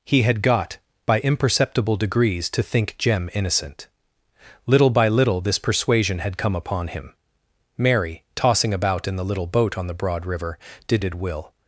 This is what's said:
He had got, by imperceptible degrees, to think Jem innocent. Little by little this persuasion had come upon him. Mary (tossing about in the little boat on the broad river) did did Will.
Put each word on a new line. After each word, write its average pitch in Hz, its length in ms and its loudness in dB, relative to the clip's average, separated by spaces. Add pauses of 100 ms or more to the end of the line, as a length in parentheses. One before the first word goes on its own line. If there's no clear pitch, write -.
He 131 200 2
had 113 180 2
got, 110 360 0 (280)
by 110 140 2
imperceptible 123 760 0
degrees, 104 540 0
to 113 120 -2
think - 340 -2
Jem 92 360 0
innocent. 87 540 -4 (800)
Little 135 240 6
by 117 180 4
little 110 340 2
this 98 180 -2
persuasion 107 600 0
had 92 180 -6
come 104 180 -2
upon 87 340 -4
him. - 240 -12 (640)
Mary 113 460 0 (120)
(tossing 117 380 2
about 92 340 -2
in 95 100 -4
the 92 80 -4
little 95 220 -4
boat 110 300 0
on 92 100 -6
the 87 60 -6
broad 87 320 -4
river) 85 320 -6 (300)
did 107 160 2
did 92 160 -4
Will. 87 380 -8 (140)